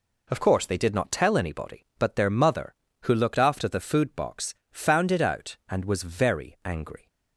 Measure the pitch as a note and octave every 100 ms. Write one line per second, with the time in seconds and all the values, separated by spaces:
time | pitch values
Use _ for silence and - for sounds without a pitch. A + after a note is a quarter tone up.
0 | _ _ _ B2 G#3+ A2+ - F#2 A2+ G#2
1 | - - F#3 G3 E2+ C#2+ - - _ _
2 | A2+ - G2+ G#2+ D#3 G#2 - _ _ _
3 | - A#2 A2+ - C3+ C#3+ G#2 F#2+ - D3+
4 | D3+ - C2 - - - _ - - D#3
5 | F3+ F3+ A#2+ C#2 - - _ F#2 F#2+ G2
6 | F2 E2+ B2+ E2 B1+ - F#2+ E2 D2+ -
7 | _ _ _